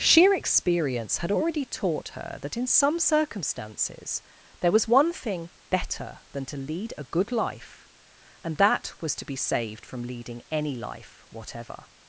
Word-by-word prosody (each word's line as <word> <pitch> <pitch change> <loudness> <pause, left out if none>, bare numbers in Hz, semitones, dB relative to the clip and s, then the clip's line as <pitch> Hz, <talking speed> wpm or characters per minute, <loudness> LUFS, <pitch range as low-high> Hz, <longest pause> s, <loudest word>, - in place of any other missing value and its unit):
Sheer 365 +5 +9
experience 150 - +2
had 170 +3 -2
already 310 +6 +1
taught - - -3
her - - -9
that - - -6
in 245 - -1
some 280 +5 +5
circumstances 260 - 0 0.4
there 175 - +3
was 220 +3 +4
one 275 +9 +6
thing 180 - -6 0.2
better 185 -1 -3
than 140 -1 -5
to 145 - -7
lead 160 +11 -5
a 150 - -7
good 175 - -1
life, 235 -2 -4 0.6
and 160 -2 -5
that 200 +4 +3
was 160 -3 -1
to - - -6
be 140 - -6
saved 115 -4 -2
from 125 - -9
leading 120 -1 -8
any 150 -2 -1
life 120 - -11
whatever. 115 +1 -11
170 Hz, 160 wpm, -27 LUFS, -, 0.6 s, Sheer